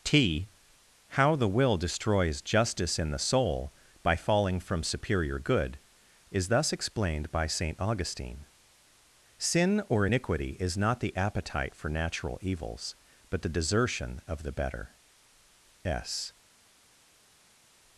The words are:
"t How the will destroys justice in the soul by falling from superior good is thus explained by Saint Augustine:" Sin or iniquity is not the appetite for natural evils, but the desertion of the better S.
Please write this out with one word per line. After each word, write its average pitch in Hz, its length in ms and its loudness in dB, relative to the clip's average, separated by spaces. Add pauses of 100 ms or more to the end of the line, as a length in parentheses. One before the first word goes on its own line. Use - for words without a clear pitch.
"t 98 460 4 (600)
How 139 260 4
the 127 120 2
will 113 300 4
destroys 87 640 2
justice - 560 0
in 78 140 -2
the 71 80 -4
soul 73 520 0 (300)
by 85 140 4
falling 98 440 2
from 85 220 -2
superior 80 560 -2
good 69 400 0 (540)
is 92 160 0
thus 123 260 2
explained 80 580 -2
by 80 140 0
Saint 80 340 -4
Augustine:" 82 680 -4 (880)
Sin 190 520 2
or 104 180 4
iniquity 90 560 0
is 90 160 -2
not 107 240 0
the 104 160 -4
appetite 92 580 -4
for - 140 -8
natural 80 520 -4
evils, 78 540 -6 (340)
but 90 140 -4
the 92 60 -2
desertion 80 800 0
of 78 160 -8
the 71 80 -6
better 65 440 -6 (880)
S. - 480 -4 (1600)